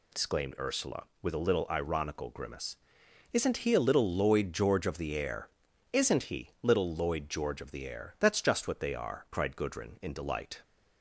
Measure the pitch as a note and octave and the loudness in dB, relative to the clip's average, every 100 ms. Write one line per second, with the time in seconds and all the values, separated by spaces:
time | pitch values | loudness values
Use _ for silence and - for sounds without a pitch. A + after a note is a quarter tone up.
0 | _ - - D#2+ C#2 D2 C2+ - - - | _ -6 -2 0 -2 -4 -6 -6 -6 -10
1 | - _ F2+ D2+ F2 E2+ - D#2 D2 D#2+ | -14 _ -4 0 2 2 0 -4 -2 -2
2 | D2+ - B1 - B1 A#1+ - - _ _ | -2 -6 -12 -10 -12 -10 -12 -12 _ _
3 | - - _ A#3+ C4 A#3 A#3 A#3+ B2 C#3+ | -20 -20 _ 0 0 0 2 4 6 6
4 | G#2 F2 G#2 G#2+ G2 D#2+ G2+ F#2+ F#2 E2 | 4 4 6 4 2 2 4 4 2 -2
5 | D#2 D2+ C#2+ A1 - _ _ _ _ C4 | -4 -2 -4 -6 -10 _ _ _ _ 0
6 | C4+ D3+ - C2 - _ A#2+ G#2+ F2+ D#2+ | 4 2 2 -8 -8 _ 4 4 4 0
7 | E2+ D#2+ D2 E2 D2 C#2 C#2 C#2 C2 A#1 | 0 0 -2 -4 -2 -4 -8 -10 -8 -10
8 | F2 - G#3 - - G#2+ - - D2 B1 | -12 2 2 4 0 0 -2 -2 -2 -2
9 | A1+ - - - C#2+ - C#2+ A#1+ A1+ - | -6 -8 -6 -2 -2 -2 -4 -4 -12 -10
10 | - C#2+ C#2+ A#1 - - _ _ _ _ | -8 -6 -4 -4 -6 -16 _ _ _ _